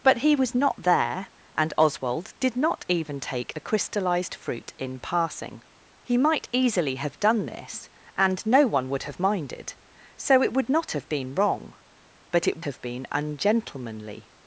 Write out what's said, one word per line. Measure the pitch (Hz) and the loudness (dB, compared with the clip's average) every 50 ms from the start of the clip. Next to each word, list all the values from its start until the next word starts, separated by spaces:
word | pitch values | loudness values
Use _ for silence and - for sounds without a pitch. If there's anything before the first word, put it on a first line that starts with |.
| - | 6
But | 269 254 | 4 4
he | 233 240 302 302 | 6 4 4 4
was | 262 262 - - | 4 2 0 2
not | 247 277 277 - - | 2 2 2 0 0
there, | 160 180 175 147 123 120 123 180 202 - _ - - - _ | 2 4 4 4 2 0 -2 -6 -8 -10 _ -20 -20 -8 _
and | - 156 160 - | -2 -2 0 4
Oswald | - 156 151 - - 135 123 123 151 185 - - _ | 4 4 4 4 0 -4 -2 -2 -4 -6 -10 -6 _
did | 254 254 - | -2 0 0
not | 247 277 330 - - - | 2 0 0 0 -2 -2
even | - 180 170 156 - 143 139 | -2 -2 -2 -2 -4 -6 -8
take | - - 135 123 123 - - | -6 -6 -4 -6 -6 -6 -10
a | - | -12
crystallised | - - 220 208 - - - 208 190 180 175 180 175 - - | -4 -2 -2 -2 -2 -2 -4 -2 0 0 0 0 -2 -4 -10
fruit | - - - 123 120 - - - | -8 -6 -6 -6 -6 -8 -14 -10
in | - 135 131 131 127 | -8 -8 -8 -6 -8
passing. | - - 180 175 165 156 - - 117 - - 113 - - _ - - - _ _ _ | -6 -2 0 0 0 0 -4 -10 -12 -12 -12 -16 -18 -20 _ -20 -20 -20 _ _ _
He | - 240 | 0 2
might | 240 269 311 320 - - - | 2 4 2 2 0 -4 -4
easily | - 254 254 247 202 185 156 139 131 | 0 0 2 2 2 0 -2 -2 -4
have | 127 135 147 - - | -4 -4 -6 -4 0
done | - 214 240 220 165 | 2 2 2 2 -2
this, | 123 - - - - - - - - _ - - - _ | -4 -8 -10 -12 -12 -14 -14 -14 -18 _ -20 -20 -10 _
and | - 196 190 185 180 - | 0 2 2 2 0 2
no | 214 233 277 294 | 4 6 6 6
one | 220 151 135 127 131 | 6 2 0 0 0
would | 139 131 - | -4 -4 -4
have | 151 139 - | -6 -4 -2
minded, | 180 196 214 185 147 123 - - - - - _ _ - _ - - - - | 0 0 0 -2 -4 -8 -10 -12 -12 -14 -16 _ _ -20 _ -20 -20 -20 -18
so | - - - 269 254 | -12 2 4 4 6
it | 262 - 214 | 6 4 2
would | 269 247 - | 0 2 2
not | 269 320 - - | 0 0 0 -2
have | - 147 - | -6 -6 -4
been | _ 156 139 131 131 139 | _ -4 -4 -4 -4 0
wrong. | 175 208 190 143 110 - - - - _ _ _ - _ _ _ _ _ _ | 2 2 2 0 -2 -6 -16 -18 -20 _ _ _ -20 _ _ _ _ _ _
But | - 170 - | 0 2 2
it | 196 - 160 | 2 -2 -2
have | 165 151 135 - | -6 -6 -6 -6
been | - 120 120 123 135 - | -8 -8 -6 -6 -8 -4
ungentlemanly. | - 147 151 151 151 139 - 196 226 233 214 - - 139 123 117 110 110 107 107 104 104 107 _ _ _ _ | -4 -4 -2 -2 -6 0 2 2 2 2 0 -2 -10 -8 -8 -8 -8 -10 -10 -10 -12 -12 -14 _ _ _ _